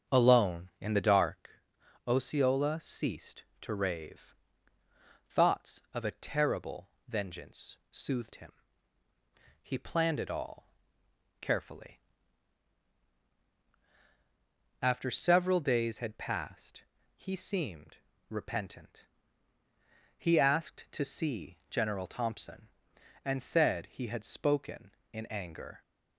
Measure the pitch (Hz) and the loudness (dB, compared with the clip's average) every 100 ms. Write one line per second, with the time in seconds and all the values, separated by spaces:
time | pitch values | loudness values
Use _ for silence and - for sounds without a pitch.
0 | _ 131 120 123 98 85 90 _ 107 104 | _ 6 8 8 6 -2 -10 _ 0 2
1 | 104 98 82 - - - _ _ - _ | 6 6 4 -2 -20 -20 _ _ -20 _
2 | - 127 - 147 131 135 147 160 - - | 0 0 0 0 2 2 0 -2 -4 -2
3 | 143 82 - - _ _ - 101 98 85 | -4 -4 -12 -18 _ _ -6 -2 0 -2
4 | 78 - - _ _ _ _ _ _ _ | -8 -14 -20 _ _ _ _ _ _ _
5 | - - _ - 170 - - - _ 123 | -20 -20 _ 2 2 2 -6 -18 _ -4
6 | 110 - - 147 147 98 - 76 - _ | -4 -6 -6 0 0 0 -4 -10 -12 _
7 | - 110 98 87 71 - - - _ - | -4 -4 -4 -8 -12 -14 -14 -18 _ -10
8 | - 127 113 - - _ _ _ _ _ | -4 -4 -4 -14 -18 _ _ _ _ _
9 | _ _ _ _ - _ - 131 - 165 | _ _ _ _ -20 _ -8 -8 -2 0
10 | 165 143 117 80 64 - _ _ _ _ | 0 0 -2 -4 -6 -10 _ _ _ _
11 | _ _ _ _ - 104 - 80 - - | _ _ _ _ -2 -2 -2 -16 -16 -20
12 | _ _ _ _ _ _ _ _ _ _ | _ _ _ _ _ _ _ _ _ _
13 | _ _ _ _ _ _ _ _ _ _ | _ _ _ _ _ _ _ _ _ _
14 | _ _ _ _ _ _ _ _ 127 123 | _ _ _ _ _ _ _ _ 0 0
15 | 131 - - 180 180 185 139 120 117 110 | -2 2 6 6 4 0 2 2 0 -2
16 | 113 - - 98 76 - - - _ _ | -6 -8 -4 -4 -4 -12 -18 -20 _ _
17 | _ _ - 190 - 190 127 80 - - | _ _ -8 -4 -2 -2 -4 -8 -16 -20
18 | _ _ _ 107 - 117 98 - 80 - | _ _ _ -8 -4 -6 -6 -14 -18 -20
19 | _ _ _ _ _ _ _ _ _ _ | _ _ _ _ _ _ _ _ _ _
20 | _ _ 165 165 139 147 - - - - | _ _ 2 4 4 2 -2 -16 -12 -4
21 | 139 - 160 110 78 - _ - 107 101 | -2 0 -2 -4 -8 -16 _ -2 -2 -2
22 | 92 - 117 110 - - - _ _ _ | -6 -2 -2 -2 -8 -10 -20 _ _ _
23 | - - 139 135 - 170 143 90 - - | -20 -8 -4 -2 2 4 4 2 -6 -6
24 | 117 113 - - 143 143 - - 101 _ | -4 -4 -6 0 2 2 0 -12 -16 _
25 | _ 110 110 104 87 80 69 - _ _ | _ -12 -6 -6 -6 -8 -12 -14 _ _
26 | _ | _